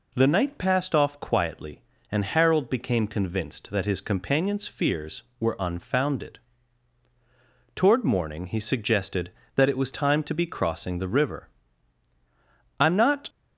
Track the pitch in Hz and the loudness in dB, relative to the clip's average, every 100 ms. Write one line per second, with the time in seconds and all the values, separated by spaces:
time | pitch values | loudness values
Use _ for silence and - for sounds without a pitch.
0 | _ - 135 170 277 - 185 185 - 156 | _ 2 4 4 0 -2 0 0 2 2
1 | 143 - - - 85 76 78 - _ _ | 0 -2 0 0 0 -4 -14 -14 _ _
2 | _ 104 98 160 165 160 127 123 - 117 | _ -2 0 2 4 2 0 -6 0 0
3 | 107 110 92 90 78 - - 104 92 95 | 0 0 0 -2 -4 -10 -4 -2 0 -2
4 | - 95 - 147 190 202 - - 156 82 | -2 -4 0 -2 0 -4 -8 -4 -2 -2
5 | 76 - _ _ 113 - 90 85 - 127 | -6 -12 _ _ -4 -2 -4 -4 -2 -2
6 | 143 135 - - _ _ _ _ _ _ | 0 -4 -6 -16 _ _ _ _ _ _
7 | _ _ _ _ _ _ _ - 190 254 | _ _ _ _ _ _ _ 2 4 4
8 | 214 98 78 78 90 110 - 123 107 104 | 2 0 0 -6 -4 -4 -2 -4 2 0
9 | - 92 87 _ _ - 135 131 135 - | 0 -4 -6 _ _ 2 2 2 -4 -2
10 | 143 151 151 156 170 - 87 80 92 90 | 0 0 0 -4 -4 -2 -2 -2 -4 -4
11 | 92 120 135 76 - _ _ _ _ _ | -2 0 -2 -4 -12 _ _ _ _ _
12 | _ _ _ _ _ _ _ _ 151 185 | _ _ _ _ _ _ _ _ 2 4
13 | 254 285 - _ _ | 2 0 -6 _ _